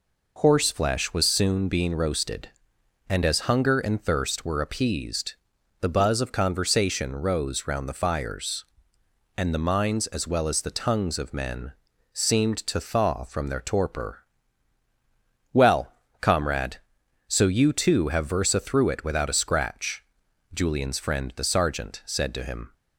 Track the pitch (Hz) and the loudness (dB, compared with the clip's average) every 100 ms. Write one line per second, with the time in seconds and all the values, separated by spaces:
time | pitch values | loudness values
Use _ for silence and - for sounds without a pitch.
0 | _ _ _ - 156 147 - - 73 64 | _ _ _ 2 4 6 2 0 0 0
1 | - 87 - - 98 95 95 87 87 80 | -2 0 0 2 2 2 0 0 0 0
2 | 78 76 - - - _ _ _ _ _ | 0 -2 -4 -8 -12 _ _ _ _ _
3 | - 95 82 - - 123 131 135 104 107 | -2 0 2 0 2 2 2 2 0 -2
4 | - 76 67 - - 76 73 - 127 82 | 0 -2 -2 -6 -4 -4 -4 -2 -2 -2
5 | 57 - - - _ _ _ _ 92 95 | -4 -8 -8 -14 _ _ _ _ 0 2
6 | 101 113 123 - 95 90 90 113 95 - | 4 2 -2 0 0 0 0 2 0 -2
7 | 67 69 92 87 69 65 - 69 67 - | -6 -4 -2 0 -2 -4 -4 -4 -6 -2
8 | 90 80 58 50 - - - _ _ _ | -2 0 -4 -8 -8 -8 -12 _ _ _
9 | _ _ _ - 90 80 82 98 104 110 | _ _ _ -2 0 0 0 0 0 -2
10 | - 80 80 85 78 73 85 - - 110 | -4 -6 -2 -2 0 -2 -4 -4 -2 0
11 | 92 78 67 71 65 62 65 - _ _ | -2 -4 -6 -6 -6 -6 -10 -16 _ _
12 | _ - - 113 110 107 - 104 - 117 | _ -4 0 2 2 -2 -4 -4 -2 0
13 | 104 - 62 - 71 65 - 101 90 67 | 2 0 -6 -6 -4 -4 -2 0 0 -4
14 | 55 - _ _ _ _ _ _ _ _ | -10 -12 _ _ _ _ _ _ _ _
15 | _ _ _ _ _ 127 120 76 - _ | _ _ _ _ _ 6 8 6 -2 _
16 | _ _ - 82 73 71 65 - _ _ | _ _ 2 4 2 -2 -4 -8 _ _
17 | _ _ _ - 98 98 147 - - 139 | _ _ _ 4 4 6 2 4 2 4
18 | 76 82 73 90 95 101 - 135 104 67 | 2 0 0 0 2 0 0 2 2 0
19 | 78 76 71 - - 82 64 - - - | -2 -2 0 -2 0 0 0 -6 -8 -8
20 | _ _ _ _ _ 95 85 73 67 65 | _ _ _ _ _ -2 0 0 -2 -4
21 | - 71 65 - - 92 85 - 52 - | -2 -2 -4 -6 -2 2 0 -2 -10 -14
22 | - - 69 65 65 58 57 _ _ | -8 -4 -4 -4 -8 -10 -12 _ _